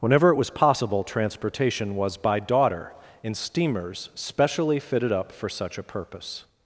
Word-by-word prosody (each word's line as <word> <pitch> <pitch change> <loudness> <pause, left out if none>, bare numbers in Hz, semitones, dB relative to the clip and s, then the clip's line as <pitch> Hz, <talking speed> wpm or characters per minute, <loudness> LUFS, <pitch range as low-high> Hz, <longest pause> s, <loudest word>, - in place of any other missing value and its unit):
Whenever 145 +9 +7
it 170 - +6
was 135 -4 0
possible, 120 -9 +3
transportation 110 0 -2
was 100 -1 -2
by 105 +1 +1
daughter, 105 -6 +2 0.3
in 110 -1 -6
steamers 100 - -3
specially 145 +1 +1
fitted 125 -5 -1
up 95 -2 -1
for - - -7
such - - -6
a - - -8
purpose. - - -10
115 Hz, 155 wpm, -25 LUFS, 100-140 Hz, 0.3 s, Whenever